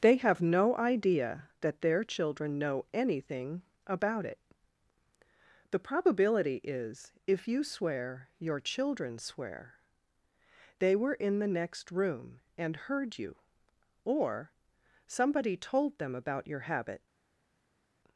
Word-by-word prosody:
They 235 +3 +10
have 205 -8 +4
no 185 +8 +6
idea 210 - +2 0.2
that 155 -1 -1
their 165 +4 +4
children 150 -8 -2
know 145 -3 -1
anything 145 - -1 0.2
about 205 +3 0
it. - - -8 1.3
The - - +1
probability 210 - +3
is 125 -3 -7
if 195 0 +2
you 255 +5 +2
swear, 130 - -4
your 160 -3 -2
children 255 - -2
swear. - - -9 1.0
They 190 +1 +6
were 260 +8 +2
in 200 -1 +1
the 205 - +1
next 170 -3 -2
room 165 - -2 0.2
and 160 -1 -3
heard 270 - -3
you, - - -7 0.7
or - - 0 0.5
somebody 250 -6 +2
told 275 +5 0
them 130 -4 -4
about 135 +2 -4
your 145 -2 -6
habit. - - -4
180 Hz, 120 wpm, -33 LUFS, 145-230 Hz, 1.3 s, They